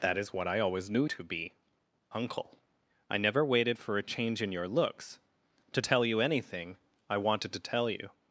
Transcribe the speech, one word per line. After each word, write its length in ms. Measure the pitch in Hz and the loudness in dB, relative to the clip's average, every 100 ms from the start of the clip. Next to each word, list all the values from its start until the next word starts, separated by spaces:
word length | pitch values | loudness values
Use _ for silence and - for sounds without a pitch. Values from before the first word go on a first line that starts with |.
"That 160 | 95 90 | 0 0
is 160 | 104 | -4
what 140 | 95 87 | -4 -2
I 120 | 98 | 0
always 300 | 101 92 98 | 0 0 0
knew 160 | 113 | 0
to 180 | 151 - | 0 -2
be, 300 | 85 87 82 _ _ _ _ _ _ | -6 -8 -8 _ _ _ _ _ _
uncle! 480 | - - - - - _ _ _ _ _ | -6 -4 -6 -8 -14 _ _ _ _ _
I 80 | 101 | 2
never 280 | 107 123 | 2 2
waited 340 | 151 123 117 117 | 4 4 4 0
for 180 | - 101 | -2 -2
a 60 | |
change 400 | 98 - 117 113 | -2 -4 -2 0
in 100 | 104 | -2
your 160 | 90 90 | -2 0
looks, 500 | 131 139 - - - _ _ _ _ _ | 0 0 -4 -16 -18 _ _ _ _ _
to 80 | - | -2
tell 260 | - 127 | 4 4
you 140 | 117 110 | 4 2
anything 580 | 131 147 - 90 85 95 _ _ _ | 2 0 -2 -10 -10 -14 _ _ _
I 100 | 104 | 0
wanted 340 | 107 107 98 | 2 2 -2
to 60 | 95 | -8
tell 300 | - 123 120 | -4 0 0
you. 220 | 101 98 _ _ | -2 -8 _ _